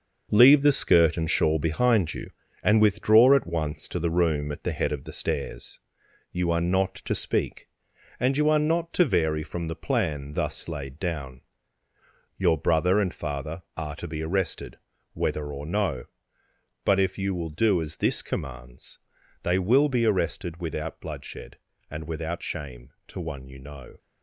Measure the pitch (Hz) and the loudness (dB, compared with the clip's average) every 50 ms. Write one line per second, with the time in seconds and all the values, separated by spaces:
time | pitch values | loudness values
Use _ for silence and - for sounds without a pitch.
0 | _ _ _ _ _ _ 110 104 120 135 143 143 139 147 139 - - - 90 85 | _ _ _ _ _ _ 6 8 8 8 8 6 6 2 2 2 2 4 6 6
1 | 82 80 - 82 82 80 - - 87 78 78 76 71 82 78 - 123 123 120 107 | 6 4 2 0 -2 -2 0 2 2 2 2 2 0 -2 0 2 2 4 4 2
2 | 87 76 - - 50 - _ _ _ _ _ _ - 95 107 107 107 104 - - | 2 0 -6 -8 -10 -10 _ _ _ _ _ _ 0 2 4 6 4 4 2 0
3 | - - 107 110 120 131 139 135 - 85 82 82 78 76 76 - - - - 90 | 2 6 8 8 8 8 4 2 2 0 -2 0 0 -2 -4 -6 -8 -4 -4 -2
4 | 78 82 82 87 85 82 78 73 73 73 73 - _ 87 73 - 76 71 73 69 | 0 0 2 2 2 2 2 0 -2 -4 -6 -4 _ -6 -2 -2 -2 -2 -2 -4
5 | 69 80 - - - 85 78 71 67 62 58 58 - - - _ _ _ _ _ | -6 -8 -8 -4 -2 -2 -2 -2 -4 -8 -10 -10 -12 -12 -14 _ _ _ _ _
6 | _ _ _ _ _ _ - 87 87 85 82 85 85 87 92 95 95 - _ - | _ _ _ _ _ _ -4 -2 0 2 2 2 2 2 2 2 0 0 _ -14
7 | _ - 113 - - - - 107 76 - - - - _ _ _ _ _ _ _ | _ -4 -4 -4 -2 0 0 0 0 -2 -10 -18 -20 _ _ _ _ _ _ _
8 | _ - - _ 120 131 135 143 147 151 156 151 151 151 165 170 170 _ - - | _ -20 -6 _ -2 0 0 2 2 2 2 2 2 2 0 -2 -2 _ 0 0
9 | 175 120 98 87 80 78 78 78 76 - - 85 85 80 80 _ - - 131 120 | 2 2 2 2 2 2 0 -2 -4 -4 -4 -4 -4 -4 -6 _ -4 -2 0 0
10 | 98 80 73 71 69 71 73 85 80 76 - - - - 80 73 69 69 67 - | 0 0 -2 -4 -8 -6 -2 -2 -2 -2 -4 -6 -6 -6 -6 -6 -6 -8 -8 -4
11 | - 87 82 76 69 65 64 64 _ _ _ _ _ _ _ _ _ _ _ _ | -4 -4 -2 -4 -8 -10 -12 -16 _ _ _ _ _ _ _ _ _ _ _ _
12 | _ _ _ _ _ _ _ _ 95 87 82 73 - 87 82 80 78 90 95 104 | _ _ _ _ _ _ _ _ 2 2 2 2 2 2 2 2 2 2 2 2
13 | 101 90 - - - 76 71 71 69 76 82 85 _ _ _ 80 80 76 76 - | 2 0 -2 -4 -4 -4 -4 -4 -4 -6 -8 -8 _ _ _ -6 -6 -6 -6 -6
14 | - 78 80 76 80 80 90 98 87 - - - 69 64 - _ _ _ _ _ | -6 -6 -4 -4 -2 0 0 0 0 -2 -6 -10 -10 -12 -12 _ _ _ _ _
15 | _ _ _ 82 82 80 73 78 73 73 71 69 73 80 90 107 104 85 69 64 | _ _ _ -2 -2 -2 0 -2 -6 -6 -6 -6 -6 -2 -2 0 0 0 -2 -6
16 | 58 _ _ _ _ _ _ _ _ _ _ _ _ _ _ _ _ - 98 95 | -10 _ _ _ _ _ _ _ _ _ _ _ _ _ _ _ _ 2 2 2
17 | 95 92 - - 95 98 95 87 82 80 76 - 110 110 98 85 80 78 - _ | 2 0 0 -4 -4 -2 -2 -2 -4 -6 -2 0 2 2 2 2 0 -4 -4 _
18 | 101 120 - - - - 131 95 76 67 62 62 60 62 62 - - - - _ | 0 0 0 -2 -4 -4 -4 -4 -4 -8 -10 -12 -14 -16 -18 -16 -16 -16 -18 _
19 | _ _ _ _ _ _ _ _ - 90 90 95 90 95 120 139 151 143 127 123 | _ _ _ _ _ _ _ _ -2 0 0 0 2 2 4 4 4 2 0 2
20 | 117 110 101 92 85 80 - - - 87 80 82 87 80 73 78 76 80 - _ | 2 2 2 2 0 -2 -4 -8 -8 -8 -6 -6 -6 -4 -4 -4 -6 -6 -8 _
21 | - 82 76 69 - - - - 60 60 - _ _ _ _ _ _ _ 76 80 | -8 -8 -8 -8 -10 -12 -12 -12 -12 -12 -16 _ _ _ _ _ _ _ -8 -8
22 | 78 80 80 76 80 80 85 - - - - 82 73 69 64 60 62 64 _ _ | -6 -6 -4 -4 -4 -4 -4 -6 -6 -8 -6 -6 -8 -8 -10 -12 -14 -18 _ _
23 | _ - - 95 82 80 71 67 65 65 67 67 67 71 73 69 62 58 - - | _ -10 -8 -6 -6 -4 -6 -8 -10 -12 -12 -12 -10 -10 -10 -10 -12 -14 -16 -20
24 | _ _ _ _ | _ _ _ _